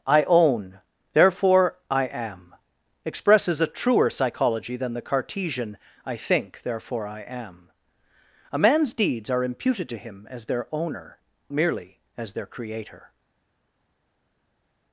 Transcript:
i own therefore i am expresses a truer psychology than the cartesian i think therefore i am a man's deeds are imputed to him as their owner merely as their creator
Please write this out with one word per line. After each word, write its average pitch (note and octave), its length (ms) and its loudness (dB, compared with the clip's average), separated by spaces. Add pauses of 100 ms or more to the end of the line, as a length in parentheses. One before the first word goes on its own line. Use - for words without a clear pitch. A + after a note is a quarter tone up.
i D3+ 160 6
own B2 560 2 (340)
therefore F#3 640 4 (120)
i C3+ 160 0
am A2 500 -10 (500)
expresses E3+ 560 2
a D#3 60 2
truer G3 420 2
psychology A#2+ 680 -2
than B2 180 -4
the A#2 80 -8
cartesian C3 760 -4 (280)
i B2 120 -8
think A#2 460 -2
therefore A2+ 440 -6
i G#2+ 140 -12
am F#2+ 480 -12 (800)
a C#3+ 60 -6
man's B3+ 360 4
deeds C3 360 0
are B2+ 140 0
imputed C3+ 460 -2
to A#2 80 -6
him G2+ 320 -16
as A#2+ 160 -10
their A#2+ 260 -4
owner C3+ 480 -6 (340)
merely C#3 460 -4 (180)
as A2+ 160 -8
their G#2+ 140 -6
creator A2 640 -12 (1800)